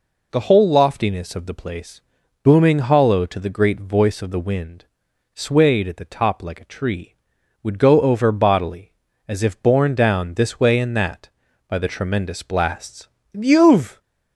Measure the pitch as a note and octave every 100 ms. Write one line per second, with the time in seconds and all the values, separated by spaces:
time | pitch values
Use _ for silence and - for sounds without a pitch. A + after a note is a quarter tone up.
0 | _ _ _ B2 - G3 G3+ C#3+ C#3 -
1 | G#2+ F#2 F2 F#2 F2 F2 F2 E2+ - -
2 | _ _ _ _ C3+ D#3 D#3+ D3+ B2 D3
3 | C3 G2 F2+ G2 G2 G2 G#2 G2 G2 G2+
4 | G#2+ - F#2+ F2+ F2+ G2 E2 F2 _ _
5 | _ _ _ - - C#3+ D#3 A#2+ F#2 E2+
6 | F2+ - A2 - E2+ D#2+ - - C3 F2+
7 | - _ _ _ _ _ G#2+ G2+ C3+ D3+
8 | C3+ A#2+ A#2 G#2 G#2 F#2+ F2 F2 G2 _
9 | _ _ - G2 G#2+ - A#2+ C3 C#3+ B2
10 | A2+ F#2+ F2 F2 A#2 - A#2+ A#2+ B2 A#2
11 | F2+ - - _ _ _ _ F#2+ F2+ -
12 | F#2 G2+ F2+ F2 - F#2 E2 E2+ - -
13 | - _ _ G3+ B3 D4+ E4 G#3+ A#2 -
14 | _ _ _